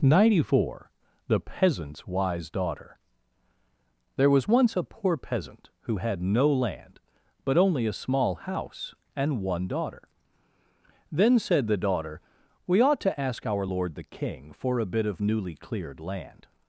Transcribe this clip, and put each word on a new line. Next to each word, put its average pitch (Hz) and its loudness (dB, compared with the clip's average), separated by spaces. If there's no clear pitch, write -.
Ninety 170 4
four 76 0
The 107 2
Peasant's 87 -2
Wise 90 -2
Daughter 82 -6
There 139 4
was 139 4
once 240 4
a 185 2
poor 175 -2
peasant 107 -8
who 110 -4
had 92 -2
no 117 2
land, 127 -4
but 135 0
only 165 2
a 107 0
small 131 -2
house, - -8
and 139 -2
one 92 -2
daughter. 143 -6
Then 220 4
said 147 2
the 104 2
daughter, 82 -2
"We 185 2
ought 277 2
to 277 -2
ask 135 -4
our 101 0
lord 92 -2
the 85 -10
King 78 -10
for 127 -2
a 110 0
bit 104 -2
of 101 -4
newly 101 0
cleared 80 -8
land." 80 -10